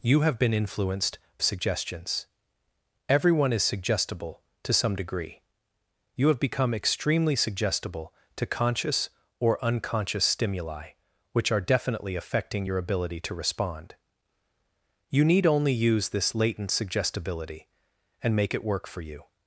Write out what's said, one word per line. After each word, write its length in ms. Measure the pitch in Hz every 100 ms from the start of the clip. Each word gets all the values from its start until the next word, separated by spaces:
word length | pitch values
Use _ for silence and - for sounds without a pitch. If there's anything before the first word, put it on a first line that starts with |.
You 180 | 117 147
have 180 | 151 120
been 140 | 120
influenced 640 | 110 107 - 95 98 - - _ _
suggestions. 840 | - 92 104 87 - 87 87 - - _ _ _ _ _ _ _ -
Everyone 420 | 139 175 160 139
is 120 | 113
suggestible 800 | - 101 90 90 - 87 82 - _ _
to 140 | -
some 200 | - 113
degree. 460 | 95 87 90 80 - _ _ _ _ _ _ _
You 120 | - 143
have 120 | 131
become 360 | 127 - 123
extremely 600 | 113 - - 151 165 160
suggestible 800 | 139 - 98 104 - 98 85 80 _ _
to 100 | -
conscious 640 | 117 - 120 120 151 - - _ _ _
or 240 | 117 107
unconscious 600 | 117 120 - 110 101 101
stimuli 640 | - - 107 95 80 76 78 _ _ _ _
which 200 | 120 -
are 100 | 107
definitely 540 | 92 131 - 113 98
affecting 500 | 90 - 113 - 104
your 140 | 95 95
ability 420 | 87 95 87 85
to 140 | -
respond. 600 | 85 - - 95 80 82 - _ _ _ _ _ _ _ _ _ _ _
You 140 | 135
need 220 | 151 185 175
only 280 | 151 147
use 360 | 120 117 110 -
this 240 | 104 -
latent 380 | 113 110 104 98
suggestibility 960 | - 98 104 92 - 87 85 78 78 _ _ _ _ _ _
and 140 | 117 107
make 180 | 104
it 100 | -
work 220 | 107 98 -
for 140 | -
you. 260 | 78 71 - _